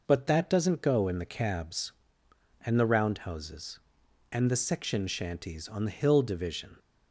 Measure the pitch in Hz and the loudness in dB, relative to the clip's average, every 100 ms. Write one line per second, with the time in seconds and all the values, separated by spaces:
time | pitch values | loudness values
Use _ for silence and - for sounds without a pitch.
0 | - 135 131 156 165 185 170 170 147 123 | 4 2 4 2 4 2 2 2 2 2
1 | 95 90 85 - 113 87 82 - - _ | 2 0 -6 -2 -2 -2 -6 -8 -10 _
2 | _ _ _ _ _ _ - 117 117 113 | _ _ _ _ _ _ 0 2 4 4
3 | 107 101 98 80 78 76 - - _ _ | 2 -2 -6 -8 -10 -14 -14 -16 _ _
4 | _ _ _ 120 123 123 - 170 - 107 | _ _ _ 0 0 0 -2 -4 -2 -4
5 | 92 - 87 87 - 80 - 107 107 - | -2 -6 -6 -8 -10 -10 -10 -6 -6 0
6 | 143 147 127 87 87 - - - _ _ | 4 4 4 -4 -4 -6 -12 -20 _ _
7 | _ | _